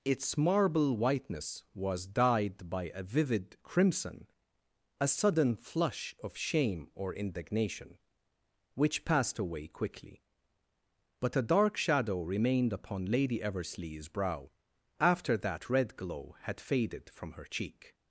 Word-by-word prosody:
Its 135 0 0
marble 160 - +4
whiteness 120 - -1
was 95 -1 -3
dyed 105 -4 +2
by 90 0 -3
a 95 - -6
vivid 110 -3 0
crimson 180 -1 +1 0.7
a 140 - +3
sudden 155 - +4
flush - - -2
of - - -8
shame 100 - 0
or 95 -1 -4
indignation, 100 +2 -4 0.7
which 150 +3 +1
passed 145 -7 +3
away 85 -7 -4
quickly; 80 - -8 1.0
but 125 +2 -1
a 135 - +5
dark 205 - +4
shadow 120 - +2
remained 115 +6 +2
upon 100 -1 -5
Lady 120 +2 +1
Eversleigh's 85 -6 -5
brow 85 -6 -3 0.5
after 175 -7 +4
that 105 +2 -5
red 130 -3 +2
glow 85 -7 -8
had - - -6
faded 125 -5 -2
from - - -12
her - - -13
cheek. - - -7
110 Hz, 125 wpm, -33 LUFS, 95-140 Hz, 1.0 s, a